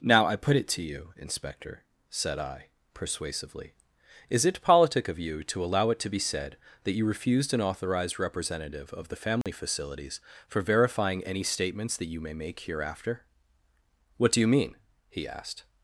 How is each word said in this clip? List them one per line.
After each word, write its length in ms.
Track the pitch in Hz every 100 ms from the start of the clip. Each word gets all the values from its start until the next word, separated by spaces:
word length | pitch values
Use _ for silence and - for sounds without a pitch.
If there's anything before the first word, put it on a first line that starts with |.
"Now 240 | 120 113
I 100 | 92
put 200 | 104 -
it 120 | 143 -
to 120 | -
you, 320 | 82 71 82
Inspector," 680 | - - - 71 - - - _ _ _
said 300 | - - 71
I, 300 | 69 69 - _ _
persuasively, 800 | - 87 - 76 - - - 76 _ _ _ _ - -
"is 140 | 123
it 180 | 175 185
politic 440 | - 170 160 131 -
of 120 | 82
you 240 | 82 78
to 200 | 78 92
allow 280 | 87 95 113
it 80 | 113
to 100 | 107
be 80 | 98
said 400 | - 73 71 - - -
that 80 | -
you 120 | 98
refused 480 | 107 104 - 127 139
an 80 | 123
authorized 560 | 98 92 92 92 90 -
representative 760 | 90 90 82 82 73 73 69
of 140 | - 80
the 120 | -
family 300 | 107 113 95
facilities 680 | - - - 71 69 71 - - - -
for 160 | 107
verifying 600 | 92 110 123 - 98 92
any 200 | 92 95
statements 540 | 95 - 92 101 113 -
that 120 | 82
you 140 | 82
may 100 | 78
make 280 | 78 78 -
hereafter?" 680 | - 78 76 - - 117 _ _ _ _ _ _ _ _ _ -
"What 160 | 120
do 80 | -
you 80 | 113
mean?" 300 | 135 95 - _ _ _
he 180 | 95 71
asked. 380 | - - - _ _